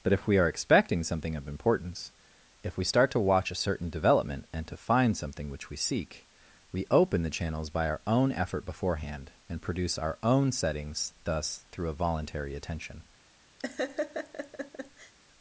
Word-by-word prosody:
But 95 - +4
if 100 +2 0
we 100 -2 +6
are 90 -3 +6
expecting 85 +2 +5
something 80 -1 -3
of 75 -1 -9
importance, 85 +3 -1 0.5
if - - -7
we 95 - 0
start 125 +9 +5
to 125 - +2
watch 95 -3 +3
a - - -7
certain 95 -3 -1
development 70 -3 +3
and 80 0 -6
to - - -11
find 115 -2 +4
something 75 0 -7
which 70 - -11
we - - -10
seek, - - -3 0.4
we 95 +1 -4
open 140 - +5
the 80 - -2
channels 80 0 -4
by 80 +1 0
our 75 - -3
own 125 +5 +4
effort 90 -8 -3
beforehand 75 -6 -5 0.2
and 85 -1 -8
produce 90 -1 -2
our 80 +1 -3
own 130 +3 +4
settings 75 - -2
thus - - -3
through 85 - -5
a 80 - -4
voluntary 75 -3 -3
attention. 80 +2 -10
85 Hz, 165 wpm, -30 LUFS, 75-100 Hz, 0.5 s, we